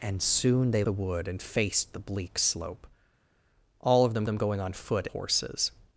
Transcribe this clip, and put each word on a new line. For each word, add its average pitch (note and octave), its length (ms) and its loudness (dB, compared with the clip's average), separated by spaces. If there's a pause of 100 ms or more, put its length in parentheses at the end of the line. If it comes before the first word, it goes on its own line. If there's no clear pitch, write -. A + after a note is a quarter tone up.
And G2 200 -4
soon B2+ 500 4
they G#2+ 140 4
the G#2 80 2
wood F#2 360 -2
and F#2 140 -6
faced - 500 -2
the - 60 -12
bleak G2 400 -6
slope, - 480 -4 (920)
all B2+ 240 6
of A2+ 100 2
them A2 120 0
them G#2+ 100 0
going G#2 260 0
on F#2+ 120 -4
foot - 340 -2
horses. - 680 -4 (260)